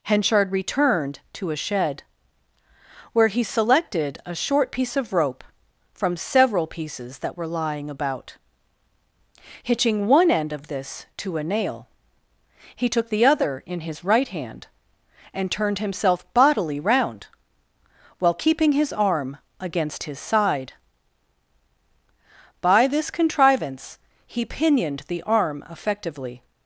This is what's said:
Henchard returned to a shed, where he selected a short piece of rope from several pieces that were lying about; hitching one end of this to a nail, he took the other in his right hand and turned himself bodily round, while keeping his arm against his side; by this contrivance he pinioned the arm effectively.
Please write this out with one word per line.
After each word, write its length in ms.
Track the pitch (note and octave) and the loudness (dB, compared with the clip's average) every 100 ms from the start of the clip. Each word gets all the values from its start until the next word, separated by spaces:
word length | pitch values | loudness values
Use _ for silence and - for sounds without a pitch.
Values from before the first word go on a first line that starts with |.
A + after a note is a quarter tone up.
Henchard 480 | - G#3 G3+ G#3+ F#3+ | 2 0 4 2 2
returned 680 | F#3+ - - C#4+ F#3 C#3 C#3+ _ | -2 -2 0 2 2 -2 -8 _
to 180 | - F3 | -8 -6
a 40 | |
shed, 480 | D3+ - G3+ E3 C#3+ _ _ _ _ _ _ _ _ _ - - | -4 -2 0 0 -2 _ _ _ _ _ _ _ _ _ -20 -4
where 140 | A#3 A3 | 2 2
he 160 | G3+ | 2
selected 760 | A#3 - A3 C#4 - F3 D3 C#3 | -2 0 4 2 2 -4 -4 -6
a 100 | - | -12
short 360 | E3+ - F#3 - | -8 0 0 0
piece 240 | - B3 | -2 -2
of 180 | C#4 A3+ | -2 0
rope 300 | F#3 D3 B2+ - _ _ _ _ | 0 0 -4 -20 _ _ _ _
from 240 | _ F#3 F3 | _ -4 -2
several 480 | - C4 C4 G3+ | 0 4 4 2
pieces 540 | D#3+ - D#3 - - - | -2 -6 -10 -8 -12 -8
that 180 | D3+ - | -8 -6
were 100 | E3 | -6
lying 420 | E3 D#3 D3 D3 | -4 -4 -4 -8
about; 480 | C#3 C#3+ C3+ - - _ _ _ _ _ _ _ _ _ _ - - | -4 -4 -4 -10 -20 _ _ _ _ _ _ _ _ _ _ -20 -16
hitching 440 | - A#3+ A#3 G#3+ G3+ | -4 0 2 0 4
one 240 | D4 F4+ | 6 6
end 220 | F3+ D#3 | 2 0
of 140 | D3 C#3+ | -6 -6
this 380 | C#3 C3+ - - - | -6 -6 -14 -16 -10
to 200 | F#3+ D#3+ | -6 -4
a 60 | |
nail, 440 | D3+ G#3+ F3+ A2+ A#2 _ _ _ _ _ _ _ - | -2 -2 -2 -6 -14 _ _ _ _ _ _ _ -20
he 140 | - A#3+ | -4 -2
took 200 | A#3+ A3+ | 0 -2
the 160 | G#3+ | 2
other 340 | A#3+ - D#3 C3 - | 4 4 0 -4 -8
in 140 | F3 | -8
his 220 | D#3+ D3+ | -6 -6
right 260 | E3+ A3+ C4+ | 2 2 2
hand 380 | F#3 A#2 A#2+ - _ _ _ _ _ - | -6 -8 -12 -18 _ _ _ _ _ -12
and 180 | - F#3 | -6 -4
turned 280 | - G#3 G3+ | -2 -2 -2
himself 460 | G3+ F#3+ G3 F3+ - | -4 0 2 0 0
bodily 460 | A#3+ C#4 C4 D#3+ C#3+ | 4 4 4 -2 -2
round, 480 | E3+ C4 E3+ G#2 - _ _ _ _ _ _ _ _ _ | 0 0 0 -6 -18 _ _ _ _ _ _ _ _ _
while 160 | F3 | 0
keeping 380 | E3+ D#4+ D#4+ D#4 | 2 0 2 2
his 200 | C#4 D4 | 2 0
arm 460 | G#3 G3+ D#3+ C3 C#3+ _ _ | 0 0 0 -4 -10 _ _
against 440 | F#3 E3+ D3+ - | -4 -2 -4 -6
his 160 | - C#3 | -10 -10
side; 540 | - A3 G#3 C#3+ C3 - _ _ _ _ _ _ _ _ _ _ _ _ _ _ _ - - _ | 0 2 2 -2 -6 -18 _ _ _ _ _ _ _ _ _ _ _ _ _ _ _ -20 -20 _
by 280 | F3 G3+ C4 | 4 4 4
this 240 | D4 D4+ | 2 -2
contrivance 880 | - E4 - C4+ C4 D3 C3 - - _ _ | 0 0 6 4 4 -2 -8 -14 -20 _ _
he 220 | _ A#3+ A3+ | _ -6 -6
pinioned 560 | - D#4+ C#4 D#3+ C#3+ | 0 2 4 2 -4
the 180 | - F3 | -6 -6
arm 420 | - A3 E3+ C#3+ - | 0 0 0 -4 -12
effectively. 720 | E3+ - G3+ E3+ D3+ B2+ B2 _ _ | -6 -4 -2 -6 -6 -8 -10 _ _